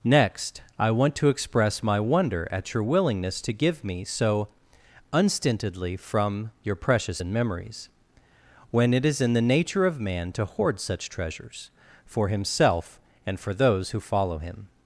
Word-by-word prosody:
Next, 120 -5 +3 0.2
I 110 - +3
want 135 +7 +3
to 145 - +5
express 110 -6 +1
my 105 -2 +2
wonder 110 - +1
at 95 0 -5
your 115 - 0
willingness 105 - +1
to 120 - -3
give 155 +8 0
me 95 -2 -6
so 105 0 0 0.7
unstintedly 105 - +1
from 105 +1 -2
your 105 -2 -2
precious - - 0
and 90 +1 -5
memories, 115 0 -4 0.8
when 120 +1 +4
it 130 +4 +3
is 145 -3 +2
in 120 -1 +3
the 115 - +4
nature 160 +10 +3
of 165 -7 -1
man 90 -4 -4
to 110 +3 -2
hoard - - -1
such - - -5
treasures, - - -9 0.3
for 105 -3 -1
himself 100 -5 +1 0.3
and 95 0 -5
for 100 - -5
those 100 -6 +3
who 110 - -4
follow 95 -6 -1
him. 90 +6 -12
105 Hz, 160 wpm, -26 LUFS, 95-125 Hz, 0.8 s, to